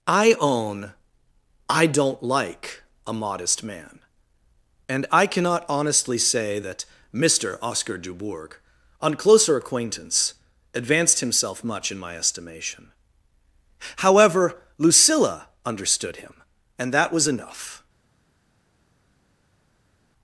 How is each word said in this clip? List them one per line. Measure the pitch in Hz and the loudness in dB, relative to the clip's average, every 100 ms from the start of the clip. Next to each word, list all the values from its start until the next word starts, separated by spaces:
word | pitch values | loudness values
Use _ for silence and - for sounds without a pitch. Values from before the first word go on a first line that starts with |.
| - | 0
I | 180 220 226 | 4 4 4
own | 147 120 107 104 101 - _ _ _ _ _ _ - | 2 0 -4 -8 -12 -18 _ _ _ _ _ _ -4
I | - | 0
don't | 165 143 135 - | 2 2 0 -2
like | 120 135 98 - - - _ _ | -2 -2 -2 -8 -16 -16 _ _
a | - | -10
modest | 113 107 95 87 - | -6 -6 -6 -4 -4
man; | 110 90 76 - _ _ _ _ _ _ _ _ - | -6 -14 -18 -20 _ _ _ _ _ _ _ _ -6
and | 131 - | -6 2
I | 165 202 | 2 2
cannot | 190 175 170 - | 0 0 -2 -2
honestly | 143 147 143 - 120 | -2 0 0 0 -2
say | - 123 107 104 | 0 0 -2 -6
that | 95 90 - _ _ | -8 -12 -16 _ _
Mister | 110 160 - 107 87 | 0 2 2 -2 -6
Oscar | 117 107 - 95 | -6 -6 -6 -8
Dubourg, | 90 90 104 85 78 - _ _ _ _ | -10 -10 -10 -10 -14 -20 _ _ _ _
on | 156 | -2
closer | - 196 220 - 131 | 0 6 6 6 0
acquaintance, | - 123 117 - 85 - - - _ _ _ | -2 -6 -6 -10 -4 -2 -2 -6 _ _ _
advanced | 120 120 156 170 - | -8 0 2 4 2
himself | 127 - 107 95 | 0 -2 -2 -6
much | 117 101 - | -8 -6 -8
in | 98 | -8
my | 87 | -12
estimation. | 85 - - 85 80 - - - _ _ _ _ _ _ _ _ _ - - | -6 -6 -6 -16 -12 -12 -12 -20 _ _ _ _ _ _ _ _ _ -18 2
However, | 190 196 214 185 175 - _ _ | 6 8 8 6 0 -2 _ _
Lucilla | 160 - - 311 123 80 - _ 123 | 4 6 6 4 0 -2 -16 _ -8
understood | 107 92 - 92 | -6 -2 -2 -4
him, | - - - _ _ _ - | -10 -18 -20 _ _ _ -10
and | 127 | -2
that | 139 170 | 0 0
was | 165 151 | 0 0
enough. | 120 - - - - _ _ _ _ _ _ _ _ _ _ _ _ _ _ _ _ _ _ _ _ _ _ _ _ | -2 -8 -16 -16 -16 _ _ _ _ _ _ _ _ _ _ _ _ _ _ _ _ _ _ _ _ _ _ _ _